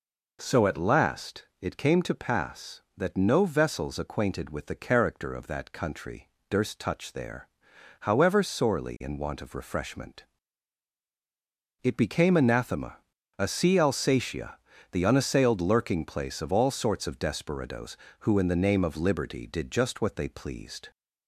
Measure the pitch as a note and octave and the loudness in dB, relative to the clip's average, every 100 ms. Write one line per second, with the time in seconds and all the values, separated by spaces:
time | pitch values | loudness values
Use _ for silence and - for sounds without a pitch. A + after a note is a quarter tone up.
0 | _ _ _ _ - C3 G2+ D#2 F2+ D3 | _ _ _ _ 2 4 4 2 2 4
1 | G2 B1 - - _ _ F#2 - C#3 F3 | 2 -2 -14 -16 _ _ -8 -2 2 2
2 | E3+ D#3 - A2+ B1+ - - - _ - | 2 -4 -2 -2 -2 -10 -18 -18 _ -8
3 | F#2 F#2+ G2 D3 G3+ C#3+ D#3 - D2 - | -4 2 4 4 2 2 0 0 -6 -6
4 | D#2+ - G2+ F2+ C#2+ D2+ - - - B2 | -6 -2 -2 -2 -6 -8 -8 -10 0 2
5 | F#2+ - C2+ B1+ - C#2+ - - D#2+ C#2+ | 2 -2 -8 -8 -8 -8 -8 -8 -8 -6
6 | A#1+ A1+ _ _ _ G2 G#2+ - - D2+ | -12 -14 _ _ _ 0 0 -4 -6 -6
7 | - C2+ A#1 A#1 - _ _ - - - | -10 -10 -10 -12 -16 _ _ -20 -20 -8
8 | G#2 A2 F3+ G#3 F#3 - A#2+ E2+ B1 A#1 | 0 4 4 4 0 0 0 0 -4 -8
9 | C2+ C#2+ D2 D2 C2+ C#2 - D#2+ C#2 - | -6 -4 -4 -6 -8 -12 -6 -6 -6 -10
10 | - - _ _ _ _ _ _ _ _ | -14 -16 _ _ _ _ _ _ _ _
11 | _ _ _ _ _ _ _ _ B2+ - | _ _ _ _ _ _ _ _ -2 0
12 | A2 - F3 F3 B2 A#2 A#2+ D2+ A#1+ - | 0 4 4 6 4 4 0 -6 -6 -14
13 | _ _ _ - G2 - F3 F#3 D3+ B2+ | _ _ _ -4 -4 2 4 4 4 2
14 | - C3+ - C2 A1 - _ - _ F#2 | 2 2 0 -8 -10 -14 _ -20 _ 2
15 | F#2 C3+ - C#3 B2+ G#2+ F2 A2+ - F2+ | 4 4 4 4 4 2 2 2 2 -2
16 | D2+ - C2+ - D2+ G2 C3+ - A#2+ F#2 | -2 -6 -6 -6 0 2 2 0 -2 -2
17 | - C#2 D#2+ - - C#2+ B1+ B1 A1+ - | -4 -4 -4 -4 -8 -8 -8 -10 -12 -16
18 | - _ - G2+ F2+ F2 G2 G2+ F2 D#2+ | -20 _ 2 4 4 4 4 2 0 0
19 | F2+ E2 C2 C2 A#1 E2+ B1+ A#2 B2 - | 0 0 -4 -8 -6 -6 -2 0 -2 -2
20 | G#2 - C#2+ - D2+ A#1 G#1 - - _ | -4 -2 -8 -6 -10 -10 -12 -16 -18 _
21 | _ _ | _ _